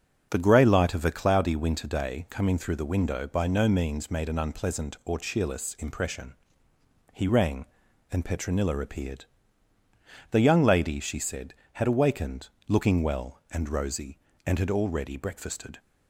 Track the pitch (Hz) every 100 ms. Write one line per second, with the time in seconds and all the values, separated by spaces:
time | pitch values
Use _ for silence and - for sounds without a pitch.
0 | _ _ _ 92 90 117 123 98 87 87
1 | 82 - 98 95 87 78 82 76 78 76
2 | 65 65 87 - 98 90 - 76 73 95
3 | 80 65 71 85 87 98 110 95 80 73
4 | - 82 78 80 78 - 104 - 76 -
5 | - 85 - 113 78 65 - - 76 -
6 | - - 67 - _ _ _ _ _ _
7 | _ - 92 117 85 67 - _ _ _
8 | _ 90 - 87 - 92 95 71 69 -
9 | 67 67 - _ _ _ _ _ _ _
10 | _ - - 113 123 165 127 90 80 73
11 | - 78 - 67 67 - _ - 117 120
12 | 147 - 67 65 - _ - 104 107 90
13 | 78 69 64 - _ 82 73 73 69 69
14 | 69 - _ _ - 90 92 101 104 80
15 | 67 69 95 - - - - - _ _